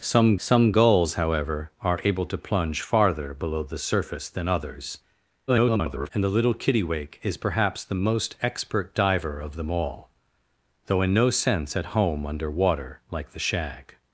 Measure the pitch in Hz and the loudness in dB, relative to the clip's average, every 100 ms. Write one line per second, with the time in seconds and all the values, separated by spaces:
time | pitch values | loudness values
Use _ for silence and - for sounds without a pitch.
0 | - 120 113 98 - 120 117 101 117 98 | 2 4 6 4 2 4 6 6 6 6
1 | 82 90 82 80 73 76 78 _ 95 87 | 4 0 0 0 -2 -6 -8 _ -2 0
2 | 101 92 87 90 - 98 82 78 - 113 | 0 -2 -4 -6 -2 -2 -2 -4 0 2
3 | 104 78 71 71 82 78 71 73 - 107 | 2 2 -6 -6 -4 -4 -4 -6 -2 -2
4 | 90 - - - 87 90 73 71 - - | -2 -10 -8 -6 -2 -2 -4 -12 -14 -16
5 | _ _ _ _ - 120 120 110 73 76 | _ _ _ _ 0 2 4 2 -2 -4
6 | 69 104 98 104 117 110 - 120 82 80 | -6 -2 0 2 2 0 0 0 0 -4
7 | 73 - 104 - 104 90 101 - - 95 | -6 -8 -6 -4 -2 0 0 -2 -6 -2
8 | 101 113 - - 120 - - 107 87 - | 0 -2 -4 -4 -6 -6 -4 -4 -2 0
9 | 98 92 78 73 76 76 80 87 73 - | 2 2 -2 -6 -8 -6 -4 -2 -2 -6
10 | - _ _ _ _ _ _ _ - 95 | -18 _ _ _ _ _ _ _ -2 2
11 | 95 101 123 - - 92 73 - 82 110 | 4 4 4 2 0 0 -2 -4 -2 0
12 | 92 76 73 76 78 78 92 76 69 71 | 2 0 -4 -4 -4 2 2 2 -6 -16
13 | _ 80 73 85 - 92 73 64 - _ | _ -8 -8 -8 -4 -4 -6 -10 -20 _
14 | _ | _